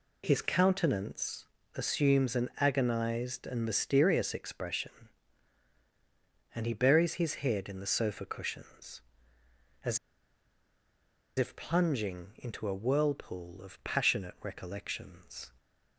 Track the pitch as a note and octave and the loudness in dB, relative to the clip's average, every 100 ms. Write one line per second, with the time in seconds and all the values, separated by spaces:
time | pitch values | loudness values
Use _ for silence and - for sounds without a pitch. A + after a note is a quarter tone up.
0 | _ _ - C#3+ - - F#3+ F#3 D#3 G2+ | _ _ 0 0 2 4 4 4 2 2
1 | G#2+ - - - - _ _ - - - | -2 -6 -10 -10 -16 _ _ -6 -4 2
2 | C#3 C#3 B2+ B2+ B2 - C#3+ C3+ B2 A#2 | 4 6 4 0 -2 2 2 4 2 2
3 | A2+ A#2 B2 - - A#2+ A2+ G2+ - C#3 | 0 0 -4 -6 -4 -2 0 -2 2 4
4 | F3 C#3+ - F#2 - - F2+ - - - | 6 4 0 -6 -8 -8 -6 -4 -8 -14
5 | - _ _ _ _ _ _ _ _ _ | -20 _ _ _ _ _ _ _ _ _
6 | _ _ _ _ _ A#2+ A2+ G#2 B2+ D#3 | _ _ _ _ _ -4 -4 2 6 6
7 | E3+ - E3 - C#3 G#2 F#2+ F#2+ G2 - | 4 0 -2 0 -2 -2 -4 -8 -4 0
8 | A2+ - G2 - - F#2+ - - - - | 0 -2 -8 -6 -6 -8 -16 -18 -18 -18
9 | _ _ _ _ _ _ _ _ B2+ A2 | _ _ _ _ _ _ _ _ -4 -4
10 | _ _ _ _ _ _ _ _ _ _ | _ _ _ _ _ _ _ _ _ _
11 | _ _ _ - B2 - - E3+ E3+ B2+ | _ _ _ -2 -2 -4 0 2 2 2
12 | G#2 F2+ F2+ - A#2+ - G#2+ G2 A#2 D3 | -2 -4 -12 -10 -8 -4 -2 0 2 2
13 | D3+ C#3 - F2+ E2+ F2 F#2+ - - C#3 | 2 0 -6 -8 -8 -12 -14 -10 -2 2
14 | - A2 F2+ - G2+ - F2+ G2+ - - | 2 0 -4 -6 -8 -8 -8 -8 -6 -8
15 | F2 F2 - - - _ _ _ _ | -10 -16 -16 -14 -14 _ _ _ _